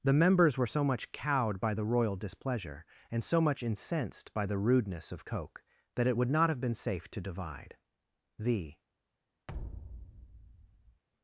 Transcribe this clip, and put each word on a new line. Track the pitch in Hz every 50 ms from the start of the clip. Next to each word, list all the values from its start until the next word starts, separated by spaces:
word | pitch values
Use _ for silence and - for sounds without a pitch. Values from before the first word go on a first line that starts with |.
| -
The | 135 139
members | 147 165 185 190 175 175 156 123
were | 131 123
so | - - 151
much | 143 139 131 120 - _
cowed | - - - 147 143 135 120 110 101 95
by | - 110 107
the | 104 107
royal | 107 120 120 117 107 98
displeasure, | 95 110 107 - _ - 135 127 113 95 80 71 76 - _ - - - _
and | 117 117
so | - - 170 165
much | 165 156 139 -
incensed | 120 117 107 - - - 175 160 123 90 - - - -
by | _ 110 104
the | 98 104
rudeness | 98 98 117 127 131 110 98 87 85 - -
of | 90 82 -
Coke, | - - 95 78 - _ - _ _ _ _ _ _ _
that | - 117
it | 127 117
would | 113 123 120
not | 143 156 165 160
have | 156 123
been | 123 120 117
safe | - - 120 98 85 - -
to | - 104
divide. | 87 95 85 95 90 80 71 - - - - _ _ _ _ _ _ _ _ _ _ _ _ -
The | 107 120 120 101 82 73 73 _ _ _ _ _ _ _ _ _ _ _ _ _ _ - - - - - - - - - - - - - - - - - - - - - - - - _ _ _ _ - _ _ _ _ _ _